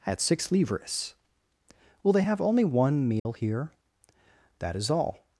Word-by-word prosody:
"At 95 -1 -4
six 165 - +1
livres." 185 -1 -1 0.9
"Will 200 0 +5
they 200 - +5
have 210 +2 +1
only 230 +3 +3
one 135 - +2
meal 115 +1 -2
here?" 115 +7 -4 0.9
"That 85 +1 -5
is 105 +2 -2
all." - - -1
140 Hz, 145 wpm, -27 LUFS, -, 0.9 s, Will